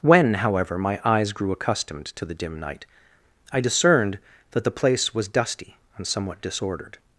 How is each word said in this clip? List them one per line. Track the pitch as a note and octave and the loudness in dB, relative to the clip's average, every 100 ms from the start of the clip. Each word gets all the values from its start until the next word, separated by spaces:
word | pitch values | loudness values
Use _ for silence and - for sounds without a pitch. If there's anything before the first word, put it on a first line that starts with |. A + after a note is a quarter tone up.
When, | D3 F3 C3+ | 8 8 6
however, | G2+ A2 F#2+ F2+ F2 | 2 0 0 -2 -2
my | G2 G2+ | -2 0
eyes | A#2+ A2 G#2 | 2 2 0
grew | G#2 G2 | -2 -4
accustomed | F#2+ - G#2+ - D2 D2+ | -2 -2 -2 -4 -12 -12
to | - | -12
the | E2 | -10
dim | E2 E2+ D#2+ | -8 -8 -8
night, | D2+ C#2+ - _ _ _ _ _ _ | -10 -12 -16 _ _ _ _ _ _
I | C3 | -2
discerned | B2 - F3 D#3 G#2 G2+ _ - _ | 0 4 6 6 2 -4 _ -20 _
that | B2 | -2
the | A2 | -2
place | - C3+ B2+ - | 0 0 2 -2
was | A2+ G2+ | -4 -2
dusty | A#2+ A#2 - - _ _ - | -2 -2 -8 -14 _ _ -12
and | F#2 | -6
somewhat | - G2 F2+ | -6 -6 -8
disordered. | F#2 - G2 E2+ - - _ | -10 -6 -6 -6 -10 -20 _